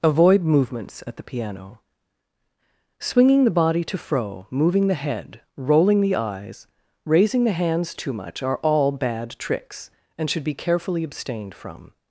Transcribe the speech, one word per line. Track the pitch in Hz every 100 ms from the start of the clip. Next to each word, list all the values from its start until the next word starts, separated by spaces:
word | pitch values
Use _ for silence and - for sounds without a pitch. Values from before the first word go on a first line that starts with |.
Avoid | 160 147 175 196
movements | 165 147 127 120 - -
at | - -
the |
piano. | - 123 110 95 95 110 _ _ _ _ _ _ _ _ _ _ _ _
Swinging | - 247 254 277
the | 247
body | 170 160 165
to | 165 180
fro, | - 135 104 98 92
moving | 131 160 190 196
the |
head, | 151 147 110 76 104 _
rolling | - 131 151 190 208
the | 196
eyes, | 180 113 95 101 107 - _ _ _
raising | - 160 208 254
the | 240
hands | 165 170 165 170
too | - -
much, | 110 95 -
are | 131 135
all | 156 151 139
bad | 139 123 113 117 -
tricks, | - 131 - - - _ _ -
and | 160
should | 160
be | 143
carefully | 143 - 170 - 175
abstained | 156 - - 113 101
from. | - 95 78 78 _ _